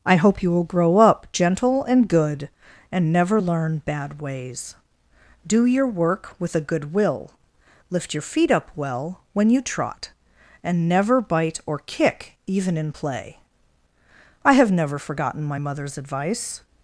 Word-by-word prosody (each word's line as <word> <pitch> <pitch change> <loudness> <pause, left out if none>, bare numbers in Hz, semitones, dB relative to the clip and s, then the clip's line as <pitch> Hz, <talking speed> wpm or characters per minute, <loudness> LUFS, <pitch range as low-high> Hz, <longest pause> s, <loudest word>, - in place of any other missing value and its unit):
I 185 - +7
hope 195 +2 +4
you 180 -2 +1
will 175 0 +2
grow 170 +1 +2
up 220 -1 +6
gentle 250 +10 +2
and 250 -2 +4
good, 150 -5 0 0.4
and 175 -3 0
never 175 +5 +3
learn 165 -5 -1
bad 145 +1 -7
ways; 130 -3 -9 0.7
do 230 +3 +3
your 260 +2 +3
work 180 -6 -2
with 175 -1 -5
a 165 - +1
good 155 0 -5
will, 205 0 -1 0.6
lift 180 -3 -4
your 150 - -4
feet 325 - 0
up - - +1
well 145 +5 -6
when 210 +2 +3
you 265 +2 +4
trot, - - -6 0.5
and 170 -1 0
never 200 +9 +4
bite 160 -6 -1
or 150 -2 -5
kick 300 - -2
even 190 -3 -1
in 155 -1 -5
play." - - -8 1.1
I 280 - +9
have 265 -6 +6
never 155 -5 0
forgotten 150 0 -5
my 145 -1 -5
mother's 140 0 -7
advice. 145 - -5
170 Hz, 155 wpm, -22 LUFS, 150-205 Hz, 1.1 s, I